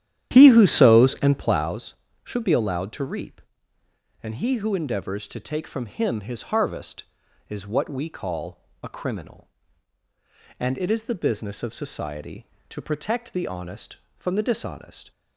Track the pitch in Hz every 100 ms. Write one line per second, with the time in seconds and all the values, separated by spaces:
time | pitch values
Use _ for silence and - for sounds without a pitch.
0 | _ _ _ 254 285 233 202 - 123 113
1 | 131 - 139 143 - 85 78 104 - -
2 | _ _ - 247 220 139 107 87 101 -
3 | 139 196 - - _ _ _ _ _ _
4 | _ _ 110 113 233 247 208 190 147 104
5 | 98 101 - 107 - 156 151 139 113 -
6 | 220 110 95 120 - 220 156 82 - -
7 | _ _ _ _ _ 104 98 117 156 135
8 | 160 - 95 82 82 - _ _ - -
9 | 135 104 76 - _ _ _ _ _ _
10 | _ _ _ _ - - 127 131 180 220
11 | - 208 143 107 104 - 117 - - -
12 | 76 73 78 85 - _ _ - - 147
13 | - 233 - 180 170 90 87 - - -
14 | _ _ 180 196 220 226 98 76 - -
15 | - _ _